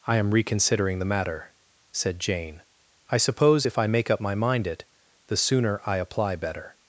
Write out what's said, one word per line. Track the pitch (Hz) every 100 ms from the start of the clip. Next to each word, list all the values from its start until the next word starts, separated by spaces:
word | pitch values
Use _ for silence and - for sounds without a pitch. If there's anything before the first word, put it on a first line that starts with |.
| -
"I | 113
am | 101
reconsidering | 110 110 104 - 107 98 92
the |
matter," | 92 101 90 80 - _ _ _ _
said | - 95 90
Jane. | - 90 80 78 - _ _ _ -
"I | 123
suppose | - - 151 151
if | 123 -
I | 107
make | 117 -
up | 110
my | 101
mind | 101 117 127 90
it, | 80 - _ _ _ _
the | 104
sooner | - 131 113 101
I | - 95
apply | 90 - 104
better." | 90 82 76 80 -